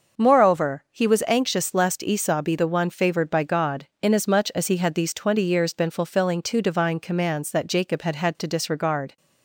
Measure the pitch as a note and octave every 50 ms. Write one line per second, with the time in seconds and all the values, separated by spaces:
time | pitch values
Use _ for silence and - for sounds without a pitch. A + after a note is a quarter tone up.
0 | _ _ _ - A3 B3 C#4 C4+ A3 F#3+ F3+ D#3+ D#3+ C#3+ C3+ C#3+ _ _ _ -
1 | A3+ G#3+ A3 G#3+ - - A#3 B3 C4 - - F#3+ - - - F#3 F3+ F#3 - -
2 | - - G#3 G3+ - - E3 D3+ D3+ E3 E3 D#3+ E3+ D#3+ E3+ F3 F3 F3 - -
3 | F#3+ F3+ E3+ E3+ D#3+ D#3 - D#3 D3+ - F3 E3+ E3 - C3+ C#3 - _ _ _
4 | - G#3+ G#3+ G#3 - - G3 G3+ G#3 - - F#3 F3 - F#3+ F3 F3+ E3+ D#3 F3
5 | E3 E3 - - - G3+ G#3+ G#3+ F#3+ F3 F3+ F3 E3+ E3 - - E3+ E3 - -
6 | F3 - - F#3+ F#3 F3+ F3 E3+ - - - A#3 G3 F#3+ E3 F3 E3+ E3 E3 E3
7 | - - F3 F3 F3 E3+ D#3 D3 D3 - - D#3+ C#3+ E3+ - F3+ F#3 - E3+ D3+
8 | - F3 D#3 D3 F3 E3+ E3 - - D#3 E3 D#3+ - - D#3+ D3+ - D#3+ D#3 C#3+
9 | C3+ C#3+ _ _ _ _ _ _